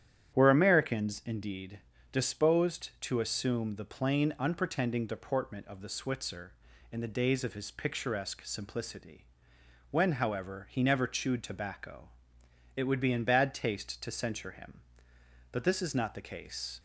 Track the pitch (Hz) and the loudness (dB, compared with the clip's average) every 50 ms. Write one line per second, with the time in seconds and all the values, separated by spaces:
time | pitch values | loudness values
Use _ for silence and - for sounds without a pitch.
0 | _ _ _ _ _ _ - 135 131 135 135 147 180 196 180 160 - - 120 110 | _ _ _ _ _ _ 4 8 10 10 10 10 8 8 8 6 6 4 0 0
1 | 104 107 104 - _ - 117 107 95 104 98 95 95 95 101 - - _ _ - | 0 -2 -2 -6 _ -6 -6 -4 -4 -4 -6 -6 -8 -10 -12 -16 -18 _ _ -20
2 | - - - 135 127 - - _ 151 160 165 170 175 175 170 - - - - _ | -20 -4 -2 -2 -2 -2 0 _ 4 6 6 6 4 2 -2 -6 -14 -16 -12 _
3 | - - 127 117 110 - - - - 127 123 117 113 110 104 98 98 - - - | -4 -2 0 0 0 -2 -2 -2 0 0 0 2 0 -2 -4 -6 -8 -12 -6 -2
4 | 131 135 139 143 147 156 - - 127 147 170 - - - - - 127 120 113 120 | 0 0 2 2 2 0 0 0 -2 -2 0 0 -2 -2 0 -2 0 0 0 -2
5 | 117 101 110 - - - 135 131 - - 104 101 - - 101 92 98 101 - - | -2 -2 -4 -8 -2 -2 -2 -2 0 -2 -10 -12 -10 -12 -12 -12 -10 -10 -10 -8
6 | - 135 135 135 - - - 87 87 92 - _ - - - - - - - 117 | -4 -4 -4 -4 -4 -8 -8 -10 -14 -16 -20 _ -20 -20 -20 -20 -16 -10 -6 -6
7 | 117 113 104 123 123 127 135 127 127 117 - 107 104 - - - - 143 - - | -6 -4 -2 0 2 2 2 0 -2 -6 -6 -8 -12 -12 -14 -6 -6 -4 -4 -4
8 | - 131 110 101 95 - - - - - - - 101 98 - 120 113 - - 101 | -4 -2 -4 -4 -4 -8 -10 -12 -10 -10 -8 -8 -10 -6 -6 -6 -6 -6 -12 -14
9 | - 82 76 - - - _ _ _ _ - - - - - - _ - - 156 | -16 -18 -20 -20 -20 -20 _ _ _ _ -20 -20 -20 -20 -20 -20 _ -2 0 2
10 | 185 185 147 117 127 110 104 98 92 92 95 98 101 - - 127 127 135 139 127 | 2 2 2 2 0 0 0 -2 -4 -6 -10 -10 -12 -6 0 2 4 4 4 4
11 | 127 120 - - - 135 127 120 - - 98 90 104 98 92 - - - 82 65 | 2 -2 -2 -4 0 0 -2 -2 -4 -8 -6 -6 -6 -6 -6 -10 -12 -14 -14 -16
12 | - - - - _ _ _ - - _ _ _ _ - - 131 131 131 139 127 | -18 -20 -20 -20 _ _ _ -20 -20 _ _ _ _ -10 -6 -4 0 0 0 2
13 | 131 131 123 120 113 117 123 127 143 139 - - - 117 104 95 - - - - | 2 2 2 2 2 4 4 4 4 2 -2 -4 -2 -2 -2 -2 -6 -10 -10 -10
14 | - 117 - - - 117 107 - - 95 - - - - - - - - - - | -8 -8 -6 -4 -4 -4 -4 -6 -10 -12 -12 -12 -16 -16 -18 -20 -20 -20 -20 -20
15 | - - - - - - - - - - - 123 117 175 190 - 185 156 - 131 | -20 -20 -20 -20 -20 -20 -20 -20 -20 -6 -6 0 2 2 0 2 -4 -2 0 -2
16 | 113 107 - - - - - 85 82 - - - - - - - | -2 -2 -6 -10 -10 -10 -10 -10 -10 -10 -10 -10 -10 -10 -10 -12